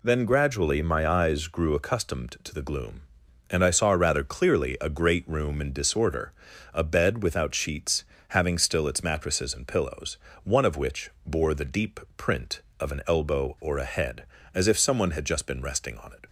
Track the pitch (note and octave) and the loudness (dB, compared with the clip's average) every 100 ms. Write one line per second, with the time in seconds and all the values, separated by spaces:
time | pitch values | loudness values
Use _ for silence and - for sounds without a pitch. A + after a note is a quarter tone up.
0 | A#2 B2 A#2 C3+ C#3+ A2+ D#2+ D2 E2 D#2+ | 2 2 4 4 2 2 0 2 2 0
1 | D#2 F2+ E2 D2 D#2 - E2 D2 - B2 | 2 2 2 0 -4 -2 0 0 -2 -4
2 | - C2 A#1+ - - D#2 C2+ C#2 A1 - | -4 -8 -8 -12 -12 -10 -6 -6 -8 -14
3 | - - - - _ G2+ F2+ F2+ G#2+ F#2 | -20 -20 -20 -20 _ 4 4 6 4 6
4 | F2 D2 C#2+ - F3+ G#2+ C2 C2 D#2 D2 | 4 2 -2 0 2 4 0 -4 -4 2
5 | E2+ E2+ - D#2 D2 D2 C#2+ C2+ C#2+ G#2+ | 2 2 0 -4 -2 -4 -4 -2 -2 2
6 | A2+ B1+ - - - - - - D#2 F2 | 0 -2 -8 -14 -20 -20 -8 -4 0 4
7 | F2+ A2+ F#2+ E2+ D2+ - - D2 - - | 2 2 -2 0 -2 -2 -4 -6 -2 -4
8 | - - _ F#2+ F2 E2+ - E2 D2+ C#2 | -4 -20 _ 0 2 2 2 2 0 -2
9 | E2+ D2+ D2 - A#1+ B1 B1+ F2+ C2+ - | -4 -4 -2 -4 -4 -8 -2 -2 -2 -6
10 | - - - - F#2 B2 A#2 D2 C2 - | -12 -14 -20 -12 2 4 4 2 -4 -4
11 | - _ - D#2+ D#2+ D2 C#2 G2+ G#2+ - | -12 _ -4 0 2 0 -2 -2 -4 -8
12 | - - - E2 A#1+ - _ _ D2 C#2 | -18 -6 -4 -4 -6 -12 _ _ -6 -4
13 | - E2 D2 C#2+ C2 - D#2 C#2+ B1+ - | 0 0 2 -2 -2 -6 -4 -4 -4 -4
14 | C2 A#1+ - - - F#2 F#2+ G#2 - B2+ | -4 -6 -18 -20 -8 0 2 4 2 2
15 | F#2 D#2 D2+ D#2 - C2 C2+ - - A1 | 2 0 -2 -4 -4 -6 -4 -6 -8 -12
16 | - - - | -16 -20 -20